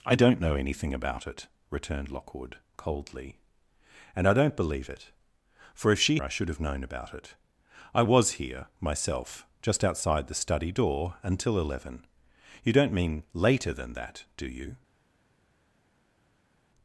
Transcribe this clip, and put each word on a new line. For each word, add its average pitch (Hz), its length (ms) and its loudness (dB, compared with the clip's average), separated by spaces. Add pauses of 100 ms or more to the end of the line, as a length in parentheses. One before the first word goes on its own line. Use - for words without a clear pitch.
"I 95 120 4
don't 120 240 8
know 80 160 4
anything 69 400 -2
about 64 320 -4
it," - 200 -12 (220)
returned 69 400 -6
Lockwood, 64 480 -12 (180)
coldly, 67 640 -8 (800)
"and 92 120 4
I 101 60 8
don't 139 240 4
believe 73 320 -2
it. - 220 -16 (640)
For - 160 2
if 101 80 4
she 147 220 4
I 69 80 -4
should 87 200 -4
have 80 120 -6
known 69 220 -2
about 64 320 -12
it. - 200 -16 (600)
I 120 80 4
was 117 300 4
here 65 340 -10 (120)
myself, - 680 -4 (160)
just - 200 0
outside 78 440 0
the - 80 -10
study 80 360 -2
door, 87 520 0
until 101 340 0
eleven. 67 480 -6 (580)
You 113 100 2
don't 139 200 6
mean 82 300 0 (100)
later 92 400 2
than 62 220 -10
that, 58 300 -12 (120)
do 67 100 -8
you?" 64 300 -12 (2000)